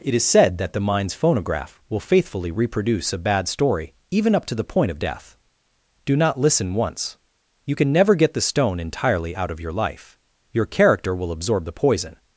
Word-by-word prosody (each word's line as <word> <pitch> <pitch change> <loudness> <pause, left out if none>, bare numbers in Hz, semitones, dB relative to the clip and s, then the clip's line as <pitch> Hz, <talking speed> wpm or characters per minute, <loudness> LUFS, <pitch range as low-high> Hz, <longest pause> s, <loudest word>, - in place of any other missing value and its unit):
It 135 -3 -1
is 120 -1 +3
said 90 -5 +6
that 95 -1 -5
the 105 - -2
mind's 100 -2 -1
phonograph 140 - -1
will 105 - -4
faithfully 100 - 0
reproduce 115 +3 -1
a 95 - -5
bad 95 0 0
story 90 - -1 0.2
even 215 +3 +2
up 195 - 0
to 125 - -4
the 110 - -3
point - - 0
of - - -8
death. - - -7 0.7
Do 140 - +2
not 160 -3 +2
listen 125 -11 +3
once. 115 +2 -3 0.5
You 140 - -1
can 145 -1 +1
never 195 +6 +6
get 160 -2 +3
the - - -4
stone 120 - +1
entirely 85 +1 -2
out 90 -2 -5
of 85 -1 -9
your 85 -1 -8
life. - - -5 0.4
Your - - 0
character 90 0 +3
will 90 -1 -5
absorb 85 +1 -2
the 85 - -8
poison. - - 0
105 Hz, 200 wpm, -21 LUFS, 90-145 Hz, 0.7 s, said